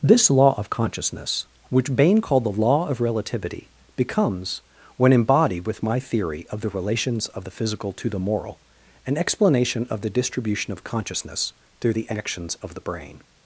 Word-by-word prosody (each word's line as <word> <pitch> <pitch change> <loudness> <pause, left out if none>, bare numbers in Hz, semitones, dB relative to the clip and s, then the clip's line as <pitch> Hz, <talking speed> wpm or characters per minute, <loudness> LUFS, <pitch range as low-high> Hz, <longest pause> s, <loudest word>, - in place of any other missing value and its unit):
This 220 -6 +8
law 135 0 +7
of 105 -1 -7
consciousness, - - -1 0.2
which 130 +1 +2
Bain 180 - +6
called 135 - +2
the 105 -2 -2
law 140 +10 +3
of 130 -4 -3
relativity, 115 -3 -3 0.3
becomes, 120 - -1 0.3
when 130 +1 +7
embodied 120 - +3
with 110 0 -5
my 110 +3 0
theory 95 - -4
of 105 - -7
the 110 - -2
relations 110 +4 -1
of 95 - -11
the 95 - -11
physical 105 -2 -4
to 120 - -4
the 105 - -5
moral, 100 +3 -3 0.5
an 135 - -1
explanation 130 - +3
of 110 - -4
the 110 - -3
distribution 115 -3 -2
of 90 - -13
consciousness 110 -5 -3 0.3
through 115 - +1
the 110 0 -5
actions 100 -6 -4
of - - -10
the - - -12
brain. - - -10
115 Hz, 175 wpm, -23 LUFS, 105-130 Hz, 0.5 s, This